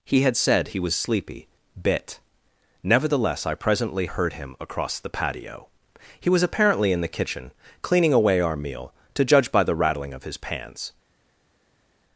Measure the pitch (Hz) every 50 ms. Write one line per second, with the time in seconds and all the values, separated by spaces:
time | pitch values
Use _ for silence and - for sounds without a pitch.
0 | _ - 143 131 135 139 120 - - - 117 92 80 - - 95 87 87 - -
1 | - - 117 101 - - 69 58 - _ _ _ _ _ _ 95 87 98 90 -
2 | _ - - - _ _ _ _ _ _ _ _ _ _ _ _ - 92 110 127
3 | 143 151 147 131 113 87 73 - - 80 78 - - 110 107 95 - 80 73 95
4 | 90 82 - - 90 82 - 73 71 67 65 _ 78 - - 87 73 67 - -
5 | - 82 - - 85 71 65 64 57 53 55 - - _ _ _ _ _ _ -
6 | - - - _ - 170 180 175 175 170 - - 214 208 185 101 107 98 92 87
7 | 85 80 - - 98 - - - 64 65 _ _ _ - - _ - - 180 180
8 | 170 156 139 120 107 104 95 90 87 82 80 73 73 71 65 62 64 - _ _
9 | _ _ _ - 139 127 147 139 127 - - 104 92 87 85 80 82 78 76 73
10 | 71 69 67 67 - 78 69 - - - 85 65 57 57 - - - - _ _
11 | _ _ _ _ _ _ _ _ _ _ _ _ _ _ _ _ _ _ _ _
12 | _ _ _